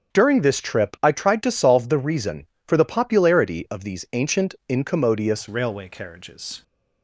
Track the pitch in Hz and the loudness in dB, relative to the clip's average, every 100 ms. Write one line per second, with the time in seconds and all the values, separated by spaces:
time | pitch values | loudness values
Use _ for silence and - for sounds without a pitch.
0 | _ - 262 269 139 - - 117 101 - | _ 2 4 4 2 0 -2 0 0 2
1 | 147 151 196 220 254 - 139 123 120 147 | 0 2 -2 0 -4 2 4 4 2 -2
2 | 139 160 101 78 - _ - 156 147 - | -2 -4 -6 -8 -14 _ 0 2 2 0
3 | 240 214 170 175 101 82 - 101 101 90 | 0 2 4 4 2 -4 -8 -10 -8 -10
4 | - 120 147 - 190 - - 131 139 175 | -6 -4 -2 -2 -4 -8 -4 -4 -2 0
5 | 120 110 107 107 - 110 123 101 95 - | 0 0 -2 -4 -6 -6 -4 -6 -14 -16
6 | 92 85 90 - - - _ _ _ _ | -16 -16 -20 -16 -14 -14 _ _ _ _